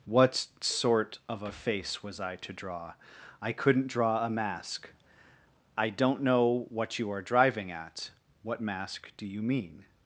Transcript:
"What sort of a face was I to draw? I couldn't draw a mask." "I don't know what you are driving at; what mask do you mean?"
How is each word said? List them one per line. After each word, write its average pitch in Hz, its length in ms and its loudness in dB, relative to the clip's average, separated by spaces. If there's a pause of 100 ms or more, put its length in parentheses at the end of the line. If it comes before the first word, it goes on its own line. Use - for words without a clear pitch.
"What 123 420 6 (120)
sort - 600 0 (100)
of 104 140 -6
a 104 80 -6
face - 520 -4
was 104 160 -10
I 92 180 -6
to - 160 -12
draw? 87 400 -10 (480)
I 110 100 -4
couldn't 135 360 4
draw 113 380 2
a 113 40 -4
mask." 107 600 -6 (880)
"I 110 120 0
don't 127 320 2
know 123 480 4
what 110 300 -4
you 107 120 -2
are 98 100 -4
driving 117 500 4
at; 82 400 -12 (320)
what 113 180 -4
mask 98 560 -6
do 110 80 -10
you 101 160 -6
mean?" 104 440 -4 (200)